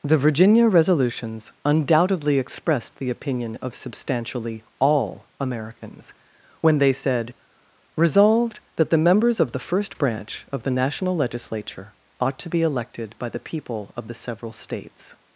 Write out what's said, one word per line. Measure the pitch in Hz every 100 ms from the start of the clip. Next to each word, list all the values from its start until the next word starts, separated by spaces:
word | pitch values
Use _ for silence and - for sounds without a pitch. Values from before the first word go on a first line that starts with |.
The | 139 147
Virginia | 143 143 190 226
resolutions | 233 180 160 165 123 - 113 110 - _
undoubtedly | 147 156 143 156 185 185 147 139
expressed | 131 - - 135 - -
the | 127
opinion | 120 147 127 113 110
of | 123
substantially | - 127 - - 123 117 123 113 110 _ _
all | 139 151 101 90 _ _
Americans | 131 120 110 - 107 - - - _ _ _ _
when | 160 151
they | 139
said, | 131 143 123 117 - _ _ _ _ _
"Resolved | - 160 185 214 226 233 - _ -
that | 156
the | 156
members | 160 196 240 226
of | 139
the | 123
first | - 190 202 -
branch | 139 107 98 - -
of | 135
the | 135
national | 127 131 - 185
legislature | 180 127 120 - 110 - - 98 _ _ _
ought | 127 -
to | 165
be | 170
elected | 160 131 113 - 110 -
by | 120
the | -
people | - 156 - 110 98
of | - 110
the |
several | 117 - 113 113
States." | - - 107 - _ - - _